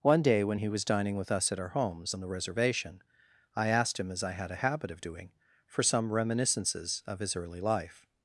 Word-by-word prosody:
One 150 Hz, +3 st, +7 dB
day 110 Hz, -8 st, +6 dB
when 105 Hz, +1 st, 0 dB
he 105 Hz, 0 st, -2 dB
was 105 Hz, -1 st, -1 dB
dining 100 Hz, -1 st, +1 dB
with 95 Hz, -, -5 dB
us 100 Hz, 0 st, +3 dB
at 100 Hz, -, -3 dB
our 90 Hz, -1 st, -6 dB
homes 95 Hz, -13 st, -2 dB
on 95 Hz, -, -8 dB
the 95 Hz, -, -9 dB
reservation, 95 Hz, +1 st, -1 dB, 0.5 s
I 110 Hz, +1 st, +1 dB
asked 115 Hz, +2 st, +3 dB
him, 95 Hz, -1 st, -4 dB
as 90 Hz, -, -3 dB
I 95 Hz, -1 st, -3 dB
had 95 Hz, -1 st, -7 dB
a -, -, -6 dB
habit 130 Hz, -, -1 dB
of 80 Hz, -, -14 dB
doing, 85 Hz, +1 st, -11 dB, 0.3 s
for -, -, -1 dB
some 115 Hz, -2 st, +4 dB
reminiscences 110 Hz, -6 st, +1 dB
of 105 Hz, -3 st, -8 dB
his 100 Hz, -2 st, -1 dB
early 90 Hz, 0 st, -8 dB
life. 100 Hz, -6 st, -2 dB
100 Hz, 225 wpm, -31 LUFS, 90-115 Hz, 0.5 s, One